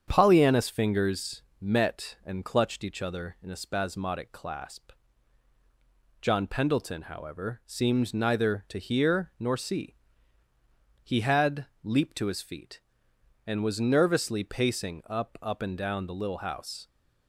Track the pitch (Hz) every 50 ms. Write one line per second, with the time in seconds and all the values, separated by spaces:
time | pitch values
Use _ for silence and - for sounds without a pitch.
0 | _ - - - 190 208 185 160 147 139 131 120 - - - - 110 104 101 101
1 | 101 98 95 90 - - - - - _ _ _ 98 98 107 117 113 - - -
2 | - - - _ - - 95 92 90 - - 120 113 - - - - 98 - -
3 | 98 90 90 90 87 87 - _ - 95 92 - - _ - 98 98 92 - 98
4 | 95 92 90 85 - _ - - - 90 78 71 69 - - - _ - - _
5 | _ _ _ _ _ _ _ _ _ _ _ _ _ _ _ _ _ _ _ _
6 | _ _ _ _ - 117 110 101 98 - - - 135 147 151 120 - - 90 80
7 | 78 - 82 - - 78 73 80 92 110 117 - _ - - - 123 120 123 123
8 | 120 107 - 107 110 117 120 107 113 110 104 101 - _ - 98 - - 120 127
9 | 143 160 175 185 180 - _ _ 120 120 127 123 - - 196 160 - - _ _
10 | _ _ _ _ _ _ _ _ _ _ _ _ _ _ _ _ _ _ _ _
11 | _ - 127 117 110 131 139 143 151 147 143 143 131 _ _ _ - 101 113 139
12 | 160 - - - 110 101 92 - - - 90 76 - _ - - _ _ _ _
13 | _ _ _ _ _ _ _ _ _ 110 107 107 107 110 101 104 117 120 135 147
14 | 175 175 170 156 - - 117 104 101 _ - - 123 127 117 - - 92 85 80
15 | - - 107 113 117 _ _ - - 110 104 - 107 98 92 87 98 98 101 98
16 | 95 87 90 95 104 101 90 85 98 92 73 - - - - - - _ _ _
17 | _ _ _ _ _